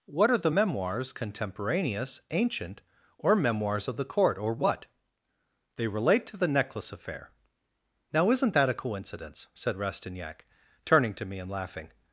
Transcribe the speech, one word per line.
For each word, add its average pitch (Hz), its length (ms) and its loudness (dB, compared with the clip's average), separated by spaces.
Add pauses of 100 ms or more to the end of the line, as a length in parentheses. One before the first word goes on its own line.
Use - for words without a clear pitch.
"'What 190 260 2
are 247 60 4
the 170 140 2
memoirs 127 600 0
contemporaneous, 107 1080 -4 (100)
ancient, 160 520 -2 (360)
or 185 160 4
memoirs 107 540 0
of 117 80 -4
the 135 80 -2
court, 127 340 2
or 107 140 0
what?' 156 340 -2 (880)
"'They 113 140 -2
relate 135 380 2
to - 100 -14
the 180 100 2
Necklace 135 460 0
affair.' - 380 -12 (800)
"'Now, 175 200 4
isn't 254 220 2
that 139 160 4
a 120 60 0
coincidence?' 87 800 -8
said 104 220 -2
Rastignac, 92 680 -6 (380)
turning 123 300 4
to - 100 -6
me 95 140 -6
and 92 120 -8
laughing. 90 400 -6 (220)